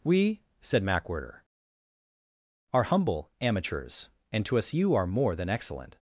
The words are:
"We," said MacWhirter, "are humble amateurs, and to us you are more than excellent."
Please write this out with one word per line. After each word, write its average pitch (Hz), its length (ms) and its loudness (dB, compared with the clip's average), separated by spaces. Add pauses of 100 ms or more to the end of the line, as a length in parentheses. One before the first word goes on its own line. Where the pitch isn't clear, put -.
"We," 196 380 2 (200)
said 113 220 0
MacWhirter, 85 580 -2 (1300)
"are 127 100 4
humble 147 460 0 (100)
amateurs, 90 680 -4 (220)
and 104 140 -2
to 123 120 0
us - 160 0
you 175 220 2
are 95 120 2
more 101 280 0
than 87 140 -4
excellent." 73 480 -4 (180)